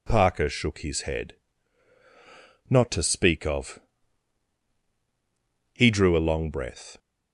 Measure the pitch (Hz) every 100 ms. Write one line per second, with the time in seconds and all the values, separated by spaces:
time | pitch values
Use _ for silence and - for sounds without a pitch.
0 | - 104 92 - 73 - 78 - 76 -
1 | - 64 58 _ _ _ _ _ _ _
2 | _ _ - - - _ _ 127 120 -
3 | - - 95 80 78 71 71 - _ _
4 | _ _ _ _ _ _ _ _ _ _
5 | _ _ _ _ _ _ _ - 123 101
6 | 95 82 80 80 80 73 62 - - -
7 | _ _ _